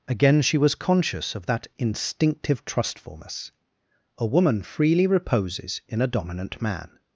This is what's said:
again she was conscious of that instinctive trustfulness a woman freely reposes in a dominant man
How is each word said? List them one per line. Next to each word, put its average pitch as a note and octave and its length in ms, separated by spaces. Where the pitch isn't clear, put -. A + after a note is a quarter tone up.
again C#3 340
she D3+ 160
was D3 180
conscious F3 600
of G2 100
that - 220
instinctive - 880
trustfulness - 840
a A#2+ 40
woman A#2+ 360
freely E3 460
reposes A2+ 800
in A2 120
a B2 60
dominant F#2 560
man F#2 380